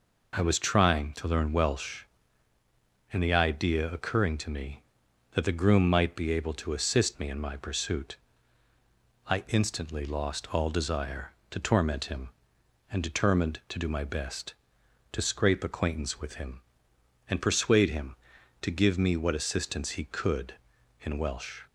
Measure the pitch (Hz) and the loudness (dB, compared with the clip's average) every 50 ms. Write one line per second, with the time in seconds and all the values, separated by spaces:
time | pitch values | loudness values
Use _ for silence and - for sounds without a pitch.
0 | _ _ _ _ _ _ - - 87 82 82 - - - - 107 95 87 82 76 | _ _ _ _ _ _ -4 0 0 0 0 0 -2 2 4 6 6 6 4 2
1 | 73 73 73 - - 82 82 82 78 78 78 85 80 73 69 67 - - - - | -2 -6 -8 -6 -2 0 2 2 2 2 2 2 2 2 0 -2 -8 -12 -12 -14
2 | - _ _ _ _ _ _ _ _ _ _ _ _ _ _ _ _ _ _ _ | -18 _ _ _ _ _ _ _ _ _ _ _ _ _ _ _ _ _ _ _
3 | _ _ - 98 87 85 87 85 82 80 78 73 - 87 80 78 78 80 85 82 | _ _ -2 0 2 4 4 4 4 4 0 0 0 2 2 2 0 -2 -6 -8
4 | - - - 113 107 85 78 73 - 82 73 71 67 69 69 - _ _ _ _ | -8 -2 0 2 2 2 0 -4 -6 -6 -6 -6 -6 -8 -10 -14 _ _ _ _
5 | _ _ _ _ _ _ - 98 85 98 87 82 92 101 104 98 92 90 90 87 | _ _ _ _ _ _ -2 0 0 0 -2 2 6 6 8 8 8 6 6 4
6 | 85 82 - - 82 78 82 82 78 80 76 - - 85 76 73 - - - 127 | 4 2 -2 -4 -2 -2 -2 -2 -2 -4 -8 -6 -6 -6 -4 -4 -4 2 2 2
7 | 107 - - - 76 71 69 71 73 71 69 69 - - - - - - 87 71 | 2 2 -2 -6 -6 -6 -4 -6 -6 -6 -8 -8 -8 -6 -6 -6 -4 -2 -4 -4
8 | 69 - - _ _ _ _ _ _ _ _ _ _ _ _ _ _ _ _ _ | -4 -8 -14 _ _ _ _ _ _ _ _ _ _ _ _ _ _ _ _ _
9 | _ _ _ _ _ - 95 98 - - - 110 104 - - - 85 78 78 76 | _ _ _ _ _ -2 -2 -2 0 0 2 2 2 0 -2 -6 -8 -6 -6 -6
10 | 71 71 73 73 73 73 71 - - - - 85 78 80 78 85 76 73 80 73 | -4 -4 -4 -4 -4 -4 -6 -8 -10 -2 -2 0 0 2 0 -2 -2 0 -2 -2
11 | 69 67 67 69 - - _ _ _ _ - 95 - - 120 101 82 78 73 71 | -2 -6 -6 -10 -10 -14 _ _ _ _ -10 -8 0 4 4 4 4 2 -2 -4
12 | - - 76 67 64 - _ _ _ _ _ _ _ _ _ _ _ _ - 95 | -6 -8 -8 -8 -8 -12 _ _ _ _ _ _ _ _ _ _ _ _ -4 -4
13 | 80 85 - - - 101 95 90 85 80 78 - _ _ - 90 85 78 78 71 | -4 -2 -2 2 4 4 4 4 2 0 -2 -8 _ _ -8 -6 -4 -2 -2 -4
14 | 71 69 - 78 69 69 - - - - - _ _ _ _ _ _ _ _ _ | -4 -4 -4 -6 -6 -6 -10 -12 -12 -14 -18 _ _ _ _ _ _ _ _ _
15 | _ _ - - - - - - 110 98 95 - - - - - 95 85 80 78 | _ _ -8 -4 -4 -4 -2 2 4 4 4 2 -2 -6 -2 0 0 0 0 -2
16 | 73 71 - - 78 73 - - 73 64 64 - _ _ _ _ _ _ _ _ | -6 -6 -6 -8 -10 -12 -8 -10 -10 -10 -10 -14 _ _ _ _ _ _ _ _
17 | _ _ _ _ _ - 98 92 - 107 - - - - 113 107 104 85 78 76 | _ _ _ _ _ -4 -4 0 0 0 0 0 4 6 6 6 6 4 2 -4
18 | 69 65 - _ _ - - - - _ _ _ - - 85 82 101 101 92 90 | -6 -8 -14 _ _ -20 -20 -20 -20 _ _ _ -6 -6 2 4 4 4 4 4
19 | 92 92 87 82 80 87 76 76 - - - 92 - - - 76 71 - - - | 2 2 2 2 2 0 0 0 -4 -2 -2 -4 -4 -2 -6 -6 -6 -6 -6 -8
20 | 78 - - - - 95 76 65 - - - - _ _ _ _ _ _ _ _ | -8 -8 -8 -2 0 0 0 0 -4 -10 -16 -20 _ _ _ _ _ _ _ _
21 | - 80 73 71 78 73 64 60 - - - - - _ | -6 -6 -4 -2 -2 -4 -4 -6 -10 -14 -14 -16 -18 _